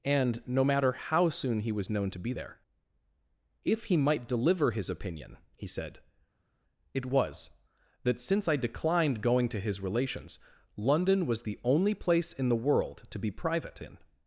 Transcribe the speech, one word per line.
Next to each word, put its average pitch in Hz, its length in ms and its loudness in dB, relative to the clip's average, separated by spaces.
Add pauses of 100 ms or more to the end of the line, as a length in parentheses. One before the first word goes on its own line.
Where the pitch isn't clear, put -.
And 131 440 0
no 127 160 2
matter 139 300 2
how 170 360 2
soon 117 320 -2
he 110 100 -2
was 104 180 -2
known 101 220 0
to 92 80 -10
be 117 140 -6
there. 90 300 -10 (1040)
If 214 200 0
he 180 120 2
might 139 320 2
deliver 135 420 2
his 98 200 -4
opinion, 82 480 -8 (180)
he 101 100 -8
said, - 340 -6 (960)
it 131 120 -4
was, 117 440 0 (520)
that 123 180 2
since 196 280 0
I 151 80 2
declined 147 680 0
going 123 280 2
to 101 100 -4
his 98 200 -2
relations, 98 580 -4 (360)
London 170 520 2
was 117 160 0
the - 200 -6
only 180 320 2
place 170 380 0
in 127 160 0
the 120 80 4
world 113 540 0
to 110 80 -6
be 104 120 0
private 160 500 -6
in. - 180 -14 (280)